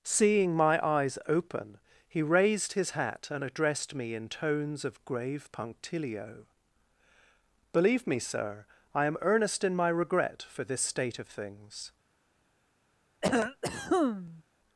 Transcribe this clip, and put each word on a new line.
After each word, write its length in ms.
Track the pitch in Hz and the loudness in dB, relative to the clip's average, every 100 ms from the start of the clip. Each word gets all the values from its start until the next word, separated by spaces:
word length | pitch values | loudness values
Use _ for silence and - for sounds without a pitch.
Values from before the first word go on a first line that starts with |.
Seeing 520 | - - 208 208 185 | -2 4 6 6 4
my 280 | 165 156 160 | 4 4 4
eyes 340 | 156 151 139 - - | 4 2 2 -2 0
open, 500 | 156 - 117 107 104 _ _ _ | 0 0 -10 -10 -18 _ _ _
he 160 | 170 | -2
raised 500 | 151 175 202 214 - | 4 6 6 2 -2
his 180 | 202 180 | -2 -2
hat 360 | 151 123 - - | -2 -2 -4 -10
and 120 | 139 | -6
addressed 500 | 135 - 156 147 - | -6 0 0 0 -6
me 220 | 143 117 | -6 -4
in 140 | 113 110 | -6 -8
tones 540 | - 156 151 147 143 | -4 -2 0 -2 -4
of 200 | 135 - | -6 -8
grave 420 | - 123 127 143 - | -6 -4 -4 -6 -10
punctilio. 960 | - 113 110 - 170 143 104 110 110 - _ _ _ _ _ _ _ _ _ _ _ _ | -10 -10 -10 -8 -6 -4 -6 -10 -16 -20 _ _ _ _ _ _ _ _ _ _ _ _
"Believe 360 | 165 190 247 - | 2 4 2 0
me, 100 | 127 | -4
sir, 480 | - 120 107 104 - _ _ | -2 -6 -6 -8 -20 _ _
I 100 | 143 | 0
am 120 | 147 160 | 0 0
earnest 420 | 180 220 208 - | 2 2 2 0
in 120 | 190 180 | -2 2
my 140 | 175 | 2
regret 540 | 170 175 180 127 - - | 0 0 0 0 -6 -14
for 160 | - | -10
this 180 | 123 127 | -6 -4
state 380 | - - 123 - | -2 -2 -4 -6
of 80 | 117 | -12
things. 640 | - 101 101 104 - - _ _ _ _ _ _ _ _ _ _ _ _ _ - 247 220 277 - - 807 349 277 202 170 165 _ _ _ | -10 -10 -10 -18 -16 -16 _ _ _ _ _ _ _ _ _ _ _ _ _ 0 2 0 -4 -8 -8 0 2 2 -2 -10 -16 _ _ _